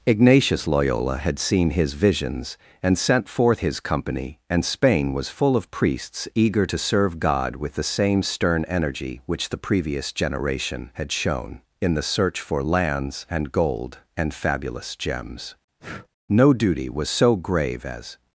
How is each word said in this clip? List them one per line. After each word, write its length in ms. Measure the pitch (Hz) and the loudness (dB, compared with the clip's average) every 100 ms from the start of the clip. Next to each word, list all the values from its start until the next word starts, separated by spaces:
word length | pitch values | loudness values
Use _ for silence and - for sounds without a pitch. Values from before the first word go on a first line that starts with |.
| - | 2
Ignatius 580 | 107 123 135 - 76 | 6 8 8 4 -2
Loyola 520 | - 71 69 58 64 67 | 2 2 2 0 -2 -2
had 200 | 82 73 | -2 -2
seen 340 | - 95 85 | 0 2 2
his 220 | 80 76 | 2 0
visions 640 | 71 101 87 65 65 - - - _ | 4 2 2 -4 -6 -8 -14 -20 _
and 160 | 92 92 | 0 2
sent 320 | - 127 - | 2 0 0
forth 320 | - 120 113 | 2 2 2
his 220 | 85 65 | 0 -4
company, 580 | - 73 - 65 65 - _ | -2 -2 -2 -6 -6 -12 _
and 160 | 87 | 0
Spain 480 | - - 135 87 69 | 0 2 2 4 0
was 160 | 67 65 | -2 -6
full 280 | - 143 123 | 0 2 2
of 160 | - | -2
priests 560 | - 101 65 - - - - | 0 0 0 -8 -12 -6 2
eager 300 | 113 101 | 2 2
to 140 | 92 85 | 0 -2
serve 400 | - 107 98 82 | 0 0 0 0
God 380 | 82 67 64 65 | 0 0 -2 -6
with 200 | 71 - | -6 -4
the 80 | |
same 380 | - - 101 98 | -4 0 2 2
stern 440 | 90 - 87 82 78 | 0 -2 0 0 0
energy 560 | 90 76 67 67 62 | -2 -2 -4 -10 -10
which 240 | - 85 - | -6 -6 -4
the 160 | - | -8
previous 480 | - 98 76 69 - | 0 0 0 -6 -6
generation 800 | - 78 67 69 65 - 64 62 | -4 -4 -2 -4 -4 -6 -8 -10
had 180 | - 76 | -10 -6
shown 500 | - 95 67 58 62 _ _ | -4 -2 -2 -6 -14 _ _
in 140 | 92 | 0
the 80 | 78 | 0
search 400 | - - 92 - | 0 0 0 -2
for 200 | - 76 | -4 -2
lands 640 | 71 90 85 69 67 - - | 0 0 0 -2 -4 -8 -6
and 240 | 82 71 | -4 -2
gold 460 | 87 80 57 64 - _ - | 0 0 -2 -8 -14 _ -6
and 180 | 78 | -4
fabulous 600 | - 82 71 67 60 - - | -2 -4 -2 -6 -8 -12 -8
gems. 580 | - 62 58 57 - - _ _ - - - _ _ | -6 -6 -8 -14 -16 -18 _ _ -16 -16 -16 _ _
No 240 | 104 139 | 6 6
duty 360 | 123 104 71 64 | 6 2 2 -4
was 200 | 67 73 | -4 -4
so 260 | - 123 | 4 4
grave 500 | 107 80 87 69 62 | 4 0 0 0 -4
as 340 | 64 58 - - _ | -8 -12 -14 -20 _